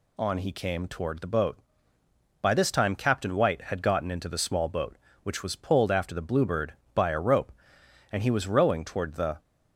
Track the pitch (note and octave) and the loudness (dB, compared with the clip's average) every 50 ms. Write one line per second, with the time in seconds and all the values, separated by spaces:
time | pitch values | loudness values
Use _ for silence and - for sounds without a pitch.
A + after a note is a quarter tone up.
0 | _ _ _ - A2+ G#2 F#2+ F#2 F#2 G2 F2 - - F#2 F2 G2 F#2 F2 - - | _ _ _ -2 -2 0 0 0 -2 -6 -6 -4 -4 -2 -2 -2 -4 -6 -6 -4
1 | F#2 D#2+ D#2+ D#2+ F#2 F2+ A2 A2+ G2+ D#2+ - - _ _ _ _ _ _ _ _ | -4 -4 -4 -6 -6 0 2 2 2 0 -2 -8 _ _ _ _ _ _ _ _
2 | _ _ _ _ _ _ _ _ - G2 A2 F3 F#3 - - - A2 G2 G2 - | _ _ _ _ _ _ _ _ 2 2 4 4 2 2 2 2 2 2 0 0
3 | - C#3+ C3 - - G2 F2+ F#2+ A#2 G#2+ F2 - - - - F2+ E2+ G#2 G2 E2 | 0 0 0 0 -2 -4 0 2 2 2 2 -2 -6 -8 -8 0 2 2 2 2
4 | C#2+ F2+ F2 E2+ - F2 E2+ E2 - - G2 F2 E2 E2 F2 E2+ C#2+ - - _ | 0 -2 -6 -6 -6 -6 -4 -4 -4 -2 0 0 0 0 -2 -4 -4 -4 -8 _
5 | _ _ _ _ _ G2+ - - - F#2 - _ - - D#3+ C3+ A2+ F#2+ G2 F#2+ | _ _ _ _ _ -8 -6 -6 -8 -8 -10 _ 0 2 4 4 4 4 2 0
6 | F2 - F2 E2+ E2 D#2 A#2+ C#3 C3 F#2 E2+ D#2+ D2+ D2+ - _ _ _ _ G#2+ | 0 -2 -8 -8 -6 0 0 0 2 2 0 -2 -2 -6 -8 _ _ _ _ 2
7 | F#2+ E2+ D#2 D#2 E2+ A2+ C3+ G#2+ - - - _ _ - - - - - - - | 2 2 0 0 2 2 2 2 2 -2 -14 _ _ -20 -20 -20 -20 -20 -20 -20
8 | _ _ - G2+ G#2+ B2+ A#2 G#2+ F2+ F#2+ G2+ C3 F3 D#3 F#2 D#2+ D#2+ - - G2 | _ _ -6 -2 0 0 0 0 0 0 2 2 4 2 2 -2 -4 -6 -4 -4
9 | F2 D#2+ D2+ - F2 D#2+ D2+ - _ _ _ _ _ _ _ | -4 -4 -4 -4 -4 -4 -4 -6 _ _ _ _ _ _ _